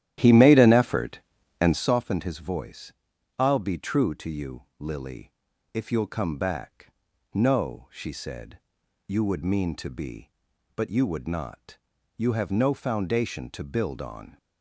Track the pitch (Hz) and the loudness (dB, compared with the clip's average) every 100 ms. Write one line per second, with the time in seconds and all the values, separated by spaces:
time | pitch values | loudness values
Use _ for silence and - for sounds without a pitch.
0 | _ - 120 117 135 139 117 117 123 - | _ 4 8 10 10 10 8 6 4 -4
1 | 60 - _ _ _ _ 85 80 - 123 | -4 -12 _ _ _ _ 2 2 0 -2
2 | - 92 90 78 78 85 55 - - _ | -2 -6 -4 -10 -8 -8 -8 -18 -20 _
3 | _ _ _ - 131 139 95 85 - 143 | _ _ _ -4 -2 0 -2 -6 -2 0
4 | 107 76 82 76 67 62 _ _ 76 73 | 0 -4 -8 -8 -8 -12 _ _ -8 -8
5 | 65 58 - _ _ _ _ 113 - 117 | -8 -14 -18 _ _ _ _ -10 -4 -4
6 | 104 - 92 69 95 76 - _ - _ | -2 -4 -4 -2 -4 -4 -10 _ -20 _
7 | _ _ _ - 127 131 73 58 - - | _ _ _ 0 2 0 -2 -10 -20 -14
8 | 80 - - 60 57 - _ _ _ _ | -12 -10 -12 -12 -16 -20 _ _ _ _
9 | - 101 104 87 85 101 90 78 - 62 | -6 -4 -2 -2 -2 -2 -2 -6 -10 -10
10 | 69 55 - _ _ _ _ - 110 110 | -10 -12 -18 _ _ _ _ -8 -4 -2
11 | 123 80 64 85 62 - - - _ _ | -2 -2 -4 -6 -6 -14 -20 -20 _ _
12 | _ - 120 113 95 98 135 139 135 110 | _ -4 -2 -2 -2 0 0 -2 -4 -4
13 | 90 117 117 - 64 - 71 113 92 65 | -2 -2 -2 -8 -12 -10 -6 -4 -4 -6
14 | 64 53 53 - _ _ | -12 -12 -18 -20 _ _